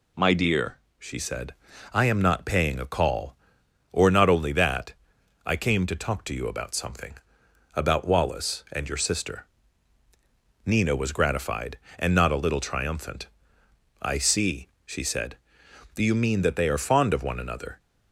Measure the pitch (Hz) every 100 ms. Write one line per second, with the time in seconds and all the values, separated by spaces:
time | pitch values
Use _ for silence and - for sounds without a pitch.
0 | _ - 92 90 90 78 58 - _ _
1 | - 58 - 62 62 - _ - - 104
2 | 123 107 92 82 - 98 78 64 64 -
3 | 80 58 69 _ _ _ _ _ _ -
4 | 95 95 95 85 76 73 82 65 - -
5 | _ _ _ _ - - 123 104 87 90
6 | - 104 - 64 60 55 58 - - -
7 | - - _ _ _ _ _ - 76 78
8 | 87 90 69 - - - _ 73 69 69
9 | - 87 - - - _ _ _ _ _
10 | _ _ _ _ _ _ - 110 82 69
11 | 67 73 76 65 - 55 60 - - -
12 | 87 90 82 71 80 71 - 65 71 80
13 | - - - _ _ _ _ _ _ _
14 | - 69 - 104 101 65 - _ - -
15 | - - 57 - _ _ _ - - -
16 | 110 113 113 104 90 85 82 73 - 135
17 | 127 73 64 60 62 58 - - _ _
18 | _